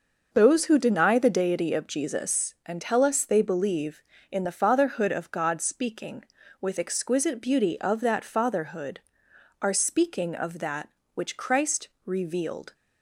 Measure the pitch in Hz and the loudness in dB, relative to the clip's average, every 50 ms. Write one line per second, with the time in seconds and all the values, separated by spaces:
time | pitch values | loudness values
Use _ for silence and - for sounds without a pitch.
0 | _ _ _ _ _ _ _ 233 208 254 320 320 - - 311 277 - 233 208 165 | _ _ _ _ _ _ _ 8 8 8 8 6 4 4 4 4 4 2 2 4
1 | 165 190 226 247 247 247 175 185 180 180 175 170 175 156 - 156 151 - - 156 | 4 4 4 4 4 2 2 2 0 0 0 0 0 -2 -2 -2 -4 -4 -6 -4
2 | 139 - 143 - - - - - - - - _ _ - 175 175 - - 233 247 | -4 -4 -4 -4 -4 -2 -4 -4 -4 -6 -10 _ _ -10 -10 -10 -4 0 2 4
3 | 269 285 277 - - - 202 214 214 214 185 180 190 208 180 156 147 151 147 - | 4 4 2 -2 -2 2 4 4 4 4 0 0 0 0 0 -2 -4 -6 -10 -14
4 | _ _ _ - _ _ - 196 185 175 175 - 196 202 247 254 277 262 - - | _ _ _ -20 _ _ -6 -4 -4 -4 -2 2 2 4 4 4 2 0 0 -2
5 | 208 196 175 - 175 _ - 175 165 165 170 165 - - - _ 247 233 226 - | -2 0 0 -4 -6 _ -4 -2 0 0 0 -2 -4 -6 -4 _ -6 -6 -6 -10
6 | - - 139 - - _ _ _ _ - - _ - 190 190 - 175 - - - | -14 -12 -12 -14 -18 _ _ _ _ -20 -14 _ -6 -4 -4 -4 -6 -4 -4 -6
7 | - - 240 277 285 339 262 226 220 247 269 277 214 175 - - - 180 214 226 | -2 0 0 0 2 -2 -4 -4 -2 0 2 2 2 0 -2 -2 -2 -2 -2 0
8 | 240 233 220 - - - - 220 226 254 226 175 156 147 160 165 143 135 - - | 0 -2 -2 -2 -4 -4 -2 0 0 0 -2 -4 -6 -6 -10 -10 -10 -10 -10 -12
9 | _ _ _ _ _ _ _ - _ _ _ _ - 202 196 - - - _ 320 | _ _ _ _ _ _ _ -20 _ _ _ _ -2 0 0 0 -2 0 _ 2
10 | 349 339 - - 175 170 160 - - 170 170 165 170 156 143 147 - _ _ _ | 0 2 0 -4 -4 -4 -4 -6 -6 -6 -6 -8 -6 -6 -6 -6 -8 _ _ _
11 | _ _ _ - 180 - - - - - 254 277 302 294 - - - _ _ _ | _ _ _ -6 -6 -6 -8 -10 -2 0 0 0 2 0 -2 -4 -6 _ _ _
12 | _ - 185 190 180 160 165 180 165 - - - - - _ _ _ _ _ _ | _ -6 -4 -4 -4 -2 -4 -4 -4 -4 -6 -10 -12 -16 _ _ _ _ _ _